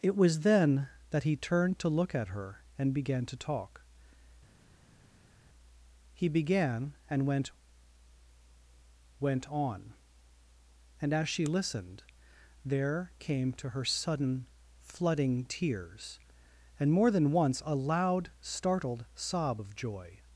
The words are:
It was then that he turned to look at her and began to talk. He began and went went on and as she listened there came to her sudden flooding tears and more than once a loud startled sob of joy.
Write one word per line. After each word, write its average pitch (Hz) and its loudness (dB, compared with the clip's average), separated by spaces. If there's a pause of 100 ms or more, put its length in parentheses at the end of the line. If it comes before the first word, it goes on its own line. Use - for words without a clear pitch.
It 190 2
was 170 6
then 151 6 (240)
that 147 0
he 151 2
turned 180 2
to 170 0
look 160 0
at 113 -2
her 98 -10 (140)
and 139 0
began 131 -2
to - -10
talk. 120 -8 (2250)
He 175 -2
began 147 0 (140)
and 135 0
went 139 0 (1700)
went 135 -2
on 113 -6 (1040)
and 147 0
as 156 0
she - -2
listened 120 -4 (600)
there 139 -2
came 131 -2
to 131 -10
her 131 -6
sudden 131 -2 (340)
flooding 139 0
tears 104 -6 (600)
and 143 4
more 220 6
than 151 4
once 151 2
a 151 -2
loud 175 -2
startled 131 -4 (100)
sob 139 -4
of 101 -12
joy. 95 -10 (180)